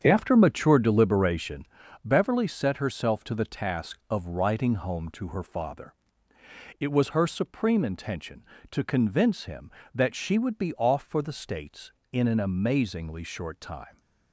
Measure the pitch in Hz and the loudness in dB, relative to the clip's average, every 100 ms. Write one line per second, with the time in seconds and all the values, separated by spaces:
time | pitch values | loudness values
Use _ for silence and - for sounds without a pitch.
0 | 139 214 - 247 180 - 156 143 113 107 | 4 4 4 6 6 4 4 6 6 4
1 | 104 101 92 85 - 71 - _ - - | 4 4 2 0 -6 -12 -14 _ -20 -16
2 | 107 139 208 247 208 - 139 139 139 - | 0 2 2 0 -2 -2 -2 0 -4 0
3 | 117 107 - 113 110 - 101 85 - - | -2 -2 -4 -4 -4 -4 -4 -4 -8 -16
4 | _ 107 87 87 98 110 123 104 85 85 | _ -6 -4 0 0 2 0 -2 -2 -6
5 | 80 - 90 92 85 90 78 - - _ | -6 -10 -8 -8 -8 -8 -8 -10 -18 _
6 | _ _ _ _ - - - - 143 143 | _ _ _ _ -20 -20 -20 -6 0 2
7 | 139 156 170 - 165 - 220 226 123 87 | 2 2 0 -2 -8 -2 2 2 0 -4
8 | - 87 - 67 - - - - 131 127 | -6 -6 -8 -16 -20 -20 -6 -4 0 2
9 | 107 117 233 190 - 67 71 - - 123 | 2 4 2 0 -8 -12 -14 -20 -10 -2
10 | 127 - - 208 254 220 175 - 117 143 | -2 -2 -2 0 0 -2 -4 2 2 2
11 | - 156 147 - - 85 73 - - _ | -2 -4 -4 -10 -8 -8 -8 -16 -20 _
12 | _ 123 120 113 98 92 110 139 110 87 | _ 0 2 2 2 0 2 2 0 -4
13 | 80 82 85 - 82 78 - 80 - _ | -8 -8 -10 -8 -8 -10 -12 -12 -14 _
14 | _ _ _ | _ _ _